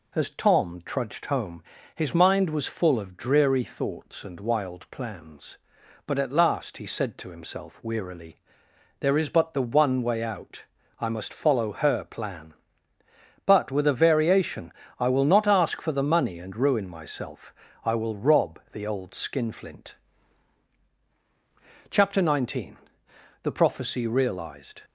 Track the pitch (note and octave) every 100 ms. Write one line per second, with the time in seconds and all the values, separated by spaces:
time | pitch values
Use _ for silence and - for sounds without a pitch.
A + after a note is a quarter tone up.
0 | _ E3 C#3 - G#3+ E3+ F#2 F2 - -
1 | A2+ - - C#3 F#2+ E2+ - - - -
2 | D3+ E3+ F#3 G3 F3+ D3+ - - E3+ B2
3 | G2 F#2 A#2+ D3 C#3 C3 A#2+ - B2 E2
4 | _ - G2 F2 G#2 A2+ F#2+ F2 - -
5 | A#2+ F#2 D#2 D2+ - - _ _ _ _
6 | - C#3 C3+ C#3+ E3 G#2 - - G#2 -
7 | C3 - - E2+ D#2 E2+ E2 - A#2 A2+
8 | F#2 F2 E2+ - _ _ _ _ _ _
9 | C#3 D3 D3+ E3 D#3 C#3+ A#2+ C#3+ C#3+ B2+
10 | A#2+ A2+ A2+ F#2+ F#2+ - - _ _ _
11 | A2+ A2 - - D#3 B2+ A2 F#2+ D3 A#2
12 | E2+ - G#2 F2 D#2+ - _ _ _ _
13 | _ _ _ _ - G3 - C#3 D3 B2+
14 | E3 D#3 D#3 F#3+ - - E2 - - -
15 | B2 C3+ C#3 G3 G3 G3 E3 - - C#3
16 | C#3+ E3 A#2+ E2+ F#2 G2 C#3 A#2+ F#2+ E2
17 | D#2+ - D#2+ D2+ - _ - _ A2+ A2+
18 | A2+ G2+ B2 D3+ F2 E2 _ A2+ G#2 G2+
19 | F#2 - - C#3 A#2 - E2 D#2 - -
20 | _ _ _ _ _ _ _ _ _ _
21 | _ _ _ _ _ _ _ - _ -
22 | G3+ G3 E3+ C#3+ B2 C3 G2 - _ _
23 | _ - - _ D3 - C3 - B2 B2+
24 | A#2 B2 B2+ F#2 E2 C#2+ - - -